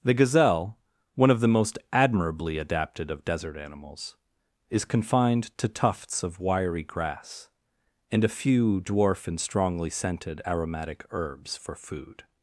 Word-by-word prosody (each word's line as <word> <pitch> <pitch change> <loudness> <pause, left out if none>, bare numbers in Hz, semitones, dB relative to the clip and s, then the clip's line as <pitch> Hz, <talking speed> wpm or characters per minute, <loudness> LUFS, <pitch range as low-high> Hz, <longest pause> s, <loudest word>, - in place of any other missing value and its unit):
The 125 -1 +4
gazelle, 120 - +4 0.3
one 130 0 +6
of 125 -3 +5
the 120 - +5
most 110 -1 +3 0.2
admirably 85 - +2
adapted 75 -1 -4
of - - -8
desert 80 -2 -5
animals, 75 -1 -12 0.5
is - - +1
confined 120 +1 +1
to - - +1
tufts - - -1
of 90 -1 -6
wiry 90 -2 -1
grass 75 - -8 0.6
and 110 0 +3
a 110 - +2
few 115 -8 +2
dwarf 100 0 +1
and 85 -1 -5
strongly 85 -2 -1
scented 85 -4 -5
aromatic 80 -3 -5
herbs - - -6
for - - -11
food. - - -13
95 Hz, 140 wpm, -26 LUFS, 80-115 Hz, 0.6 s, one